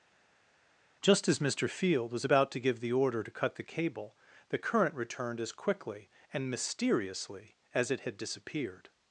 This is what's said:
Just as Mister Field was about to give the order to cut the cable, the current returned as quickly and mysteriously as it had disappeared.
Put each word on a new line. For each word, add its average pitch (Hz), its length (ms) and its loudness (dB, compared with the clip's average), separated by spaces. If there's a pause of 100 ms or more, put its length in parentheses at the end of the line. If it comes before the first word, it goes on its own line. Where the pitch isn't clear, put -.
(1000)
Just - 280 6
as 147 100 4
Mister 131 300 0
Field 131 420 2
was 120 140 -4
about 135 300 6
to 131 80 -6
give 117 200 2
the 120 120 -2
order 123 300 2
to 120 80 -8
cut - 260 -2
the - 60 -10
cable, 113 540 -6 (320)
the 135 80 -2
current 180 380 2
returned 120 460 -4
as 113 120 -4
quickly 110 560 -4 (240)
and 135 160 -2
mysteriously 104 1080 -4 (180)
as 123 160 2
it 127 100 0
had 110 160 -6
disappeared. 107 720 -8 (220)